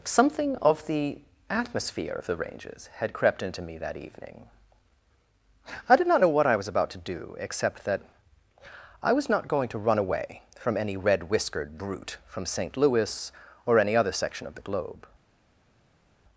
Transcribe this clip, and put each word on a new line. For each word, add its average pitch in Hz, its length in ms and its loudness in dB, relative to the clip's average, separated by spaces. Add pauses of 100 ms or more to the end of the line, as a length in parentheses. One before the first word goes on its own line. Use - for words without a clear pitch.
Something 285 540 4
of 156 300 2
the 147 320 -2 (300)
atmosphere - 640 -4
of - 120 -8
the 87 100 -2
ranges - 600 -10
had 110 180 -4
crept 113 300 2
into 92 180 -8
me 85 160 -10
that 78 200 -8
evening. - 500 -16 (1400)
I 247 80 10
did 349 120 0
not 330 140 6
know 185 100 8
what 147 180 4
I 120 80 6
was 98 140 -2
about 92 220 2
to - 60 -14
do, - 400 -8
except - 460 -4
that 98 180 -2 (1040)
I - 80 2
was 285 180 0
not 202 200 0
going 139 200 0
to 117 100 -6
run 107 200 2
away - 440 -4 (140)
from 113 200 -2
any 104 180 -2
red 92 340 2
whiskered 78 480 -2
brute 98 400 -8 (100)
from 95 180 -8
Saint - 320 -6
Louis 123 540 2 (340)
or 120 120 4
any 104 180 4
other 101 180 2
section - 340 -6
of 71 80 -14
the - 60 -16
globe. - 480 -8 (1300)